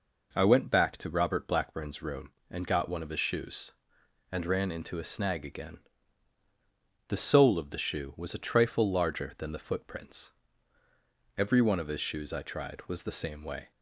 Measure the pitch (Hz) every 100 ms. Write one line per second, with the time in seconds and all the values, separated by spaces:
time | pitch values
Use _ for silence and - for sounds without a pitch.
0 | _ _ _ 92 98 127 139 95 85 -
1 | 85 85 87 90 - 80 - 82 76 -
2 | 76 69 69 _ _ 90 87 90 - 85
3 | 78 - - 82 - - - _ _ _
4 | _ _ _ 92 82 92 98 82 82 87
5 | - - 101 87 73 - 78 80 _ _
6 | _ _ _ _ _ _ _ _ _ _
7 | _ 101 - 143 139 87 73 - - 76
8 | 69 - 85 - - 117 117 - 104 92
9 | 85 - 73 - 76 76 - 92 - 82
10 | - - - _ _ _ _ _ _ _
11 | _ _ _ - 101 123 113 92 76 73
12 | - 78 73 76 - - 73 73 - 87
13 | - - 80 76 76 69 - _